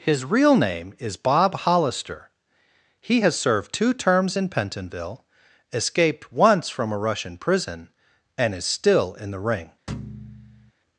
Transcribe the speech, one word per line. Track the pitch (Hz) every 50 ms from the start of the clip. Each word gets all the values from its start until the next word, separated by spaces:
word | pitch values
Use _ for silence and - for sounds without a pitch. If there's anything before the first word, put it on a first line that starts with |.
His | - 160 151 131 131
real | 135 190 254 285 294 277
name | 220 123 98 87 85 85 95 101
is | _ - 110 95
Bob | - - 131 139 160 185 196 -
Hollister. | 131 - 170 175 180 160 127 - - - - 82 76 - _ _ _ _ _ _ _ _ _ _ _ _ _ _ _
He | _ - 233 247
has | 208 180 139
served | - - 135 113 104 95 -
two | - - 214 247 247
terms | 254 - 185 185 185 190 185 -
in | 196 190 185
Pentonville, | - - 104 98 - 104 95 90 98 90 85 90 110 - _ _ _ _ _ _ _ _ _ _
escaped | - 120 - - _ 175 170 160 147 - - _ 117
once | 127 180 220 208 175 -
from | - - - 120 107
a | 107
Russian | 101 104 110 104 - - 92 87
prison, | 87 - 87 90 92 85 - 85 82 82 - _ _ _ _ _ _ _ _ _
and | - 123 110 98
is | 87 -
still | - - - - 208 196 147 98 90 -
in | - 107 101
the | 98 92
ring. | 98 113 113 92 80 80 _ _ _ - - - - - - - - - - - - - - - - _ _ _ _ _ _